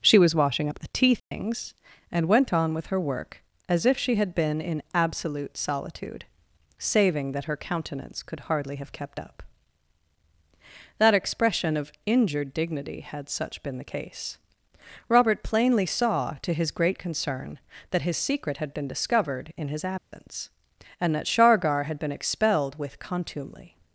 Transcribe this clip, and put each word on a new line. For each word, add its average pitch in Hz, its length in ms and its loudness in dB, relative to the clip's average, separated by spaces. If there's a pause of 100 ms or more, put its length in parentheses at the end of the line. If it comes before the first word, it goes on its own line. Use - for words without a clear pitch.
She - 160 8
was 170 180 8
washing 147 340 2
up 147 120 -6
the - 120 -12
tea 254 220 4
things, 190 600 -6 (380)
and 165 160 0
went 247 260 4
on 160 200 2
with 160 120 -4
her 190 140 -2
work 151 400 -6 (280)
as 175 180 2
if 262 100 4
she 247 200 0
had 196 180 0
been 156 260 0
in 160 220 -4 (140)
absolute 160 600 -2
solitude, - 680 -6 (560)
saving 151 520 2
that 139 120 -4
her 151 120 -4
countenance - 680 -8
could 151 160 -10
hardly 143 360 -4
have 135 160 -12
kept - 280 -10
up - 240 -14 (1600)
that 220 140 8
expression 190 640 0
of 147 160 -4 (160)
injured 147 440 2
dignity 160 560 -4
had 147 220 -10
such - 320 -6
been 127 160 -6
the 120 60 -10
case. - 560 -10 (720)
Robert 233 340 4
plainly 226 420 4
saw, 165 560 0
to 170 120 -2
his 156 180 -2
great 175 260 0
concern, 147 600 -6 (300)
that 156 140 0
his 170 120 0
secret 277 420 -2
had 143 140 -4
been 147 160 -4
discovered 143 680 -2
in 147 100 -4
his 151 160 -4
absence, - 640 -10 (500)
and 165 160 2
that 151 140 -2
Shargar 180 560 6
had 147 160 -4
been 147 120 -2
expelled 151 680 0
with 143 200 -6
contumely. - 760 -8 (180)